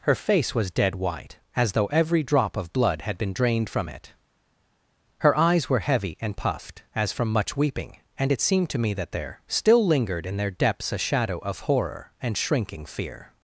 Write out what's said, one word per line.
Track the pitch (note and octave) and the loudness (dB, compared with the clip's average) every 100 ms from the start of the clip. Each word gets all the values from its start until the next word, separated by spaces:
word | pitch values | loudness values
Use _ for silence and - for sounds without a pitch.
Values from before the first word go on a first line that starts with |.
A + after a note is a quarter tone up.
Her | - | 2
face | C3 - G3+ - | 0 4 2 2
was | B2+ G2 | 0 0
dead | - G2 | 2 0
white, | F#2 F#2 E2 - - _ | 0 -4 -4 -14 -20 _
as | - A#2+ | 0 0
though | A2 G2+ | 2 2
every | D#3 D#3+ E3+ | 2 2 0
drop | C#3+ C#3+ G#2+ - | 2 2 2 -4
of | E2+ | -4
blood | C3 A2+ D#2 | 0 0 0
had | - F#2 | -4 -4
been | G2 | -4
drained | F#2 B2 A#2 A2 | 0 0 0 -2
from | A#2 E2 | -2 -4
it; | - - _ _ _ _ _ _ _ _ _ _ _ | -10 -18 _ _ _ _ _ _ _ _ _ _ _
her | D3+ C3+ | 4 4
eyes | E3+ F3 - | 4 2 2
were | B2+ | 0
heavy | - B2+ F#2+ - | 2 0 -2 -4
and | A2 G2 | -6 -2
puffed, | G#2+ D#2 - - _ | -4 -4 -12 -20 _
as | A2+ G#2+ | -4 -4
from | - A2+ | -2 0
much | A2 G2+ | 0 0
weeping, | C3+ D3 - - - _ - | -2 -2 -2 -10 -14 _ -4
and | C#3 | 0
it | C3+ | 0
seemed | - F#3+ F3 | 2 0 0
to | B2 | 0
me | A2+ | 0
that | F#2+ F2 | -2 -4
there | E2+ C#2 - _ | -6 -8 -12 _
still | - - A#3+ G3+ | 0 4 6 6
lingered | D3 G2+ F2 F2 | 2 2 -2 -4
in | |
their | G2 G2+ | -4 -4
depths | F2+ A#2+ - - | 0 0 0 -6
a | G2+ | -4
shadow | - C3+ A2 F2 | -2 -2 0 -4
of | G2+ F#2+ - | -6 -6 0
horror | C3+ F2 E2+ - _ | 0 0 -6 -16 _
and | A#2+ G#2+ | -4 -4
shrinking | - C#3 G#2 - | 0 -2 -2 -8
fear. | D2+ - E2 A#1 - _ | -10 -8 -8 -8 -18 _